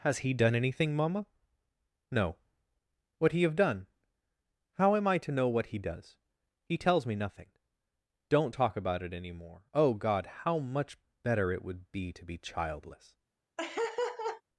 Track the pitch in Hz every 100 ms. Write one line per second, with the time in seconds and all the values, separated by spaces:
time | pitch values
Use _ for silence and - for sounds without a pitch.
0 | 156 127 135 127 113 117 131 - 156 151
1 | 156 196 202 _ _ _ _ _ _ _
2 | _ 120 87 - _ _ _ _ _ _
3 | _ _ 160 165 170 156 196 98 92 _
4 | _ _ _ _ _ _ _ - 196 214
5 | 202 180 - 139 127 117 110 104 95 85
6 | - _ _ _ _ _ _ 170 180 175
7 | 120 104 101 - - _ _ _ _ _
8 | _ _ _ 147 147 - 120 104 92 90
9 | 90 87 90 87 85 87 _ 147 151 104
10 | 110 101 90 - 165 165 131 139 139 -
11 | _ _ 123 110 92 92 92 92 92 101
12 | 90 - 87 85 - - 82 76 - 71
13 | - _ _ _ _ - 330 - 453 466
14 | 480 - 440 440 _